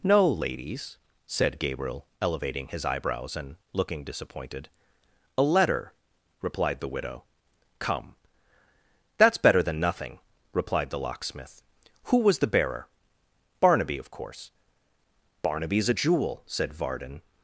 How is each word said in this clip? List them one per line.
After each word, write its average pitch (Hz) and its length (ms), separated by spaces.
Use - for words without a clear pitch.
'No 196 240
ladies?' 71 680
said - 320
Gabriel, 64 480
elevating 71 480
his 82 140
eyebrows 67 520
and 73 200
looking 87 320
disappointed. 69 640
'A 135 60
letter,' 143 500
replied 78 380
the 76 80
widow. 64 360
'Come. - 380
That's 220 180
better 92 240
than 80 180
nothing!' 80 400
replied 80 360
the 71 100
locksmith. 67 600
'Who 247 120
was 214 220
the 143 80
bearer?' 69 400
'Barnaby, 90 400
of 64 100
course. - 400
'Barnaby's 82 460
a 120 40
jewel!' 120 540
said 71 260
Varden 67 500